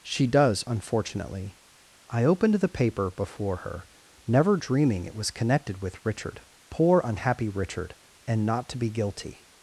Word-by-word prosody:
"She 140 -4 0
does, 130 -6 +5
unfortunately. 100 -4 -4 0.5
I 115 0 0
opened 200 - +5
the 195 -2 +2
paper 110 - -1
before 100 0 -5
her, - - -11 0.4
never 145 - +5
dreaming 130 - +1
it - - -13
was 105 -2 -2
connected 115 - -1
with 95 +2 -9
Richard 110 -1 -5 0.3
poor, 175 +2 +5
unhappy 120 0 -1
Richard! 95 -2 -6 0.3
and 110 -2 0
not 115 +3 -1
to - - -7
be 120 -2 -1
guilty." 105 -2 -6
115 Hz, 150 wpm, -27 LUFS, 100-135 Hz, 0.5 s, does